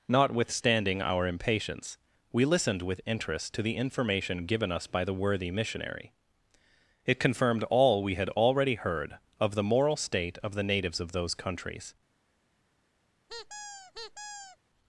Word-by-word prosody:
Notwithstanding 115 -6 +3
our 90 -1 0
impatience, 100 +4 -3 0.3
we 120 +2 +3
listened 135 - +2
with 90 +1 -5
interest 110 0 -4
to - - -3
the 115 +1 -1
information 100 -8 -1
given 110 +1 0
us 85 - -4
by 90 - -1
the 95 - -2
worthy 95 -2 -1
missionary. 110 +4 -5 0.9
It 130 - +3
confirmed 120 -3 +2
all 125 -5 +5
we 100 -1 -1
had 95 -1 -2
already 130 +4 +3
heard 85 -6 -4 0.2
of 105 -1 0
the 105 - +1
moral 130 +8 +3
state 90 -10 -2
of 105 -2 -7
the 105 0 -2
natives 100 -4 0
of 85 -2 -7
those 85 -2 -2
countries. - - -8
105 Hz, 135 wpm, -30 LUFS, 95-120 Hz, 0.9 s, all